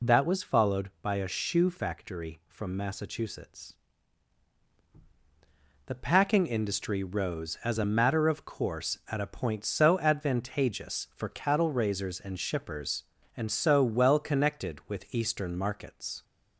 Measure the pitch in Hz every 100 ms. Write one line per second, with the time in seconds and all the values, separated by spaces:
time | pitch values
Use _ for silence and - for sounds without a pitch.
0 | 117 123 143 185 - 120 104 98 98 _
1 | 104 101 95 - - 170 180 - 87 82
2 | - 90 82 80 _ - 95 95 101 95
3 | 101 - 113 - 80 - - - _ _
4 | _ _ _ _ _ _ _ _ _ -
5 | - _ _ _ _ _ _ _ - 127
6 | 120 175 202 208 160 113 104 - - 98
7 | 95 101 95 82 80 - 117 110 104 110
8 | 123 156 156 151 - - 110 80 - -
9 | - 107 101 - 120 107 - - 156 180
10 | 156 147 147 123 - - 131 98 - -
11 | - _ 107 - - 151 165 131 104 95
12 | 95 87 98 92 - 139 - 76 73 -
13 | _ _ _ - 110 - 165 143 123 110
14 | 127 147 - 143 143 - 92 78 - 101
15 | - 120 113 - 90 87 98 101 - _
16 | - - _ _ _